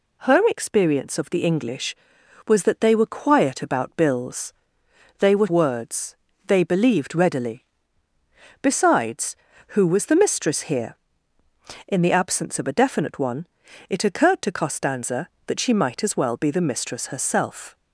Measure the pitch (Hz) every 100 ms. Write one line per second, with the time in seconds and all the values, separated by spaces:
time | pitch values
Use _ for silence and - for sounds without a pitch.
0 | _ _ - 294 440 - - 214 175 143
1 | 123 - 151 175 170 160 117 131 - -
2 | _ _ _ - - 214 220 - 220 220
3 | 220 - 285 294 143 - 143 131 131 -
4 | 156 123 123 - - _ _ _ _ _
5 | _ _ 196 202 202 170 151 120 113 -
6 | - _ _ _ - 196 175 180 254 196
7 | 131 165 180 139 120 113 _ _ _ _
8 | _ _ _ _ - _ 277 - 359 226
9 | 113 - - - _ _ _ - 180 190
10 | - 311 415 - 165 - - 135 113 -
11 | _ _ _ _ _ _ - - - 190
12 | 170 185 185 - - - 135 135 262 -
13 | 147 - 131 123 175 _ _ - - -
14 | 208 - 330 381 214 - 151 - 143 131
15 | 120 123 170 _ - - - 208 139 -
16 | 214 - 131 120 151 170 170 117 - 120
17 | - 135 - 208 120 - - _ _